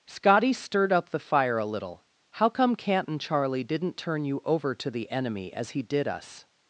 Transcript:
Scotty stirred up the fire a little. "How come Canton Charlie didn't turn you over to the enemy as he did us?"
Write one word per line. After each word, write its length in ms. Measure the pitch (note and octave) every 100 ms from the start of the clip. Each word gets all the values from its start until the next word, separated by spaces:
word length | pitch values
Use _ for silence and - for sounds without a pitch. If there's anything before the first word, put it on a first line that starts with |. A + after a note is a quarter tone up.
| -
Scotty 440 | - G3+ G3 B3+
stirred 400 | - - G3+ G3
up 180 | F3+ -
the 100 | D3+
fire 400 | - D3 B2+ A2+
a 60 |
little. 400 | G#2+ G#2+ F#2+ E2+ _ _ _
"How 180 | - A3+
come 260 | B3 B3+
Canton 440 | A#3 - F#3+ - D3+
Charlie 460 | - D3 C3+ C3
didn't 340 | A#2+ D#3 F3 -
turn 260 | - D#3
you 160 | C#3+ C#3 -
over 280 | D#3 C#3
to 160 | B2 C3+
the 200 | A#2 A2
enemy 420 | C3 B2+ G#2 F2+
as 200 | G#2+ A#2
he 100 | C#3+
did 260 | A#2 C#3+ B2+
us?" 380 | E2+ - - _ _